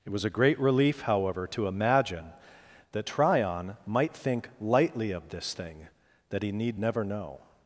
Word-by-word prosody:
It - - -12
was 100 +1 -3
a - - +1
great 130 +8 +4
relief, 135 +1 +4
however, 95 -4 0
to 105 +2 -3
imagine 100 -3 +2 0.6
that - - -5
Tryon 90 +3 +1
might 125 +9 +1
think 125 -3 -3
lightly 115 -1 +2
of 85 -2 -9
this - - -5
thing 80 -3 -12 0.4
that 100 +1 -4
he 105 -1 -3
need 110 0 -3
never 115 +2 -1
know. 100 -9 -7
105 Hz, 165 wpm, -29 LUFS, 95-120 Hz, 0.6 s, great